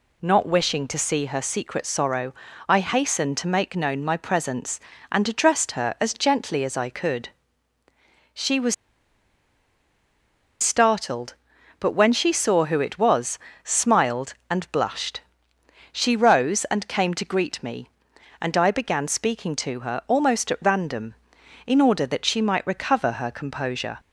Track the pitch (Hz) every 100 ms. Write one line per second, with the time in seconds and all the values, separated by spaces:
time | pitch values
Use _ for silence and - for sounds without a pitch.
0 | _ _ - 196 - 180 170 151 139 151
1 | - 151 139 135 - - - 139 - -
2 | 139 127 127 - - - - 190 180 254
3 | 277 - 143 143 175 185 - 180 147 139
4 | 151 165 - 180 143 127 - - - -
5 | - 202 208 226 320 311 - - 120 -
6 | 226 - 277 277 - 151 135 135 123 -
7 | 170 123 120 _ _ _ _ _ _ _
8 | _ _ _ - - 269 247 - _ _
9 | _ _ _ _ _ _ _ _ _ _
10 | _ _ _ _ _ _ - - 226 214
11 | - 120 120 - _ _ _ _ 175 170
12 | 214 233 339 330 - 180 151 156 135 -
13 | 226 135 123 - - - - - 233 208
14 | 131 120 135 - _ 180 - 151 104 -
15 | - - _ _ _ _ _ _ - -
16 | - 233 233 156 127 208 - 208 - -
17 | 185 175 190 190 175 - 123 123 123 _
18 | _ _ - - 170 170 170 - 240 156
19 | 143 - 226 226 180 147 143 123 123 120
20 | - 262 285 226 - - 196 196 165 117
21 | 110 - _ _ - - - 269 269 190
22 | 135 - - 226 214 190 - 185 - 269
23 | 123 117 120 - 143 139 131 123 113 110
24 | _